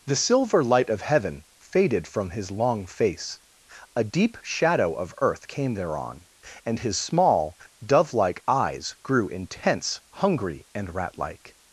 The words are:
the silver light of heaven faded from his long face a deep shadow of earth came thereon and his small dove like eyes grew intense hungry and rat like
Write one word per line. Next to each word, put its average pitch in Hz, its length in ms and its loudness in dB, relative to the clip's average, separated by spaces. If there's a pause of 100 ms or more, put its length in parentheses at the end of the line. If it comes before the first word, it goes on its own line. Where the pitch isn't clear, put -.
the 139 80 0
silver 233 480 4
light 123 260 4
of 107 120 -2
heaven 95 440 0 (140)
faded 139 480 2
from 95 240 -4
his 95 180 -6
long 107 380 -2
face - 520 -2 (560)
a 120 80 0
deep 180 380 0
shadow 147 540 0
of 90 240 -6
earth 107 300 -2
came 135 260 -2
thereon 73 500 -6 (400)
and 113 140 -2
his 110 180 -2
small 113 640 2 (260)
dove 147 280 4
like 95 340 0
eyes 95 560 -2
grew 123 260 2
intense - 720 -4 (100)
hungry 104 640 -2
and 92 220 -8
rat 90 220 -6
like 80 400 -10 (160)